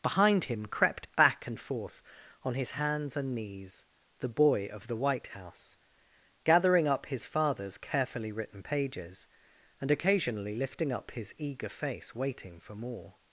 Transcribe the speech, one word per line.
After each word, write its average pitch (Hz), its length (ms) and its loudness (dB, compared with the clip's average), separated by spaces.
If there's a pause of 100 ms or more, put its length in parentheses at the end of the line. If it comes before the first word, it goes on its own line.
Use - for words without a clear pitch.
Behind 196 420 4
him 107 200 -2
crept - 500 0
back 147 300 6
and 117 140 -6
forth, 113 420 -6 (420)
on 127 120 -2
his 131 160 -2
hands 151 440 -2
and 135 200 -2
knees, 98 500 -8 (340)
the 127 100 -2
boy 120 380 6
of 104 200 -10
the 117 80 -2
White 127 320 0
House, - 500 -14 (680)
gathering 175 440 6
up 139 200 0
his 127 180 -4
father's 139 520 0
carefully 123 540 -2
written 104 320 -6
pages, 127 640 -4 (540)
and 139 100 0
occasionally 117 640 2
lifting 135 380 -2
up - 180 -4
his - 260 -8
eager 135 320 -6
face - 460 -6
waiting 113 440 -4
for - 160 -14
more. 104 400 -8 (180)